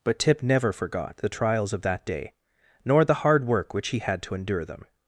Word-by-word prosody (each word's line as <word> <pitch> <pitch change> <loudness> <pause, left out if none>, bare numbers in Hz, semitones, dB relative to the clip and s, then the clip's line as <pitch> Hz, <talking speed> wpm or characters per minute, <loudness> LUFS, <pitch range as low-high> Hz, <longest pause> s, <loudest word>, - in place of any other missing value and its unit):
But 115 - 0
Tip 150 -1 +4
never 125 -3 +3
forgot 90 - -7
the - - -3
trials 110 -3 -1
of 100 - -4
that 95 -1 -2
day, - - -7 0.5
nor 150 +6 +6
the 155 - +4
hard 150 -2 +4
work 115 -7 -1
which 100 - -3
he 125 - -2
had 95 -4 -3
to - - -7
endure 95 -3 -4
them. - - -15
115 Hz, 225 wpm, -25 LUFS, 100-135 Hz, 0.5 s, nor